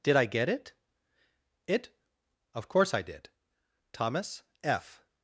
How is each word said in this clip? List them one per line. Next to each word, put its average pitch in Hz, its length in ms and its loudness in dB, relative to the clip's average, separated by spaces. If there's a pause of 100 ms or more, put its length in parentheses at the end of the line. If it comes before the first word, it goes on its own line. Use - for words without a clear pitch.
Did 143 120 4
I 131 100 6
get 117 240 -2
it 254 240 -6 (920)
it? - 280 -4 (600)
Of 113 120 -8
course 190 240 4
I 101 120 -2
did. 76 260 -14 (640)
Thomas 127 480 -4 (220)
F. - 400 -4 (200)